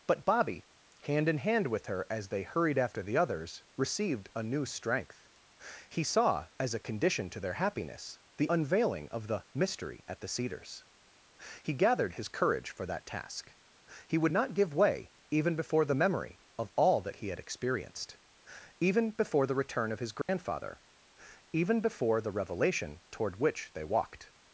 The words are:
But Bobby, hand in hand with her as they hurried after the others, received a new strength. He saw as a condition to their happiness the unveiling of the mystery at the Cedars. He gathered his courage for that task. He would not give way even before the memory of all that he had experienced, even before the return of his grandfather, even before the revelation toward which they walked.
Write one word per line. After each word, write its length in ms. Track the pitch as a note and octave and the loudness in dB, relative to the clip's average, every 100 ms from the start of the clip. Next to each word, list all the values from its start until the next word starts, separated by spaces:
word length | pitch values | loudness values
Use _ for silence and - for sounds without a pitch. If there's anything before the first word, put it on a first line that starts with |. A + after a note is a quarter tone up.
| - | 2
But 180 | D#3 | 2
Bobby, 400 | E3 A3+ D3 E2+ - - - - | 4 4 2 -2 -10 -20 -20 -12
hand 260 | - D3 D#3 | 0 2 2
in 80 | D#3 | 2
hand 300 | F3+ A3+ D3+ | 2 2 2
with 180 | G#2+ | -2
her 220 | - F#2 - | -2 -4 -2
as 200 | A2 G2 | -4 -2
they 120 | G2+ | -4
hurried 380 | G2 E3 E3 C3 | -2 0 2 2
after 240 | B2 A#2 | 0 -2
the 140 | F#2+ B2+ | -2 0
others, 480 | E3+ F2 D#2+ - - - | 2 -2 -6 -12 -12 -2
received 520 | C3 - G#3 B2 F#2+ | -2 0 -2 -2 -4
a 60 | A#2 | -6
new 240 | A2 C#3+ | -4 -2
strength. 640 | B2+ - A2+ B2 - - - - - - - - - | -4 -4 -2 -2 -2 -16 -20 -20 -20 -20 -18 -16 -6
He 120 | - | -4
saw 440 | D3+ A3 A#3 E2+ E2 - | 0 4 4 2 -4 -6
as 140 | C3 | -4
a 60 | A2 | -4
condition 500 | - G#2+ F3 - F#2 | -4 0 2 0 -4
to 100 | G#2 | -4
their 220 | F#2+ F2+ | -4 -2
happiness 580 | G3 - D#2 - - - - - | -2 -2 -8 -10 -14 -16 -20 -2
the 100 | D#3 | 2
unveiling 600 | E3+ C#3+ F#3+ A3 F2 D2 | 2 4 4 2 0 -4
of 180 | A#2 G#2+ | -8 -2
the 180 | G#2 - | -4 -2
mystery 520 | C3 F#3 - D#2 A#1+ - | -2 -2 -2 -8 -10 -10
at 140 | - | -10
the 80 | F#2+ | -6
Cedars. 560 | - B2 E2 - - - _ _ _ - - - - | -4 -4 -6 -10 -16 -18 _ _ _ -20 -20 -18 -8
He 80 | - | -6
gathered 400 | C3+ G3+ A3+ G2+ | 4 4 4 0
his 160 | G#2 G#2+ | -2 -8
courage 400 | - E3+ D2 - | 0 2 2 -2
for 160 | - | -8
that 200 | F2+ E2 | -6 -6
task. 520 | - G#2 - - - - - - - - - | -6 -8 -8 -12 -14 -20 -20 -20 -20 -20 -2
He 100 | D#3+ | 2
would 160 | D#3+ | 4
not 240 | F3 C4+ | 2 0
give 200 | F#3 F#3+ | 0 2
way 380 | D3 F#3+ D#2+ A#2+ - _ | 4 4 4 -8 -20 _
even 260 | D3+ D#3 D#3+ | 2 2 0
before 300 | D3+ D#3 C#3+ | 2 2 4
the 80 | |
memory 480 | C#3 F#3 C3+ B1+ - - - | 4 4 2 -2 -12 -14 -8
of 140 | A2 | -4
all 260 | - E3 C3 | 2 4 4
that 140 | F#2+ - | 0 -6
he 120 | G2+ | -6
had 100 | F2 | -6
experienced, 800 | - - B2 B2 C2 - - - _ - - - - - | -8 -4 -2 -2 -4 -12 -12 -14 _ -20 -20 -20 -20 0
even 320 | F3+ G3+ A3+ | 2 4 2
before 340 | G#3+ G#3+ D3 C3+ | 0 2 2 4
the 80 | |
return 380 | C3 C3+ - A2 | 2 0 0 0
of 80 | G#2+ | -2
his 100 | A#2 | -4
grandfather, 680 | - - F#3 - D2+ G1+ - - - _ - - - - | -4 -2 -2 -2 -4 -6 -12 -20 -20 _ -20 -20 -20 -4
even 280 | D#3+ F3 A3+ | 0 2 2
before 400 | A3 - A#2 A2 | 0 0 2 4
the 120 | G#2+ | 2
revelation 680 | G2 F#2+ F2+ D#3+ - D2+ D#2 _ | -2 -2 2 2 2 -6 -10 _
toward 240 | - G#2 F2+ | -4 -4 2
which 340 | C#3+ - - | 0 0 -10
they 100 | - | -8
walked. 480 | D#2 G#2+ - - - - - | 0 0 0 -10 -20 -20 -20